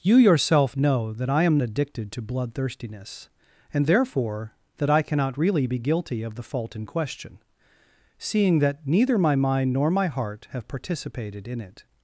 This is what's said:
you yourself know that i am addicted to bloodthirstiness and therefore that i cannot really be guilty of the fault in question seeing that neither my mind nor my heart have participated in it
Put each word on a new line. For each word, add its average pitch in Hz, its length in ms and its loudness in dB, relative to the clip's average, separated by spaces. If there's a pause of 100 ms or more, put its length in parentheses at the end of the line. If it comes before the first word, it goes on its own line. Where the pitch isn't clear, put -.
you 214 140 6
yourself 160 580 6
know 131 380 0
that 123 160 -4
i 147 140 2
am 165 180 4
addicted 113 500 -4
to 127 100 -8
bloodthirstiness 117 1080 -8 (440)
and 143 120 2
therefore 127 680 0 (260)
that 143 100 0
i 151 120 4
cannot 139 360 -2
really 160 300 0
be 120 120 -2
guilty 135 440 -2
of 110 120 -8
the 120 80 -10
fault 117 320 -6
in 110 100 -6
question - 540 -8 (800)
seeing 190 420 2
that 143 280 0
neither 226 300 2
my 160 180 2
mind 135 380 0
nor 139 160 2
my 190 180 0
heart 113 440 -6
have 123 160 -8
participated 107 800 -8
in 120 140 -6
it - 240 -16 (180)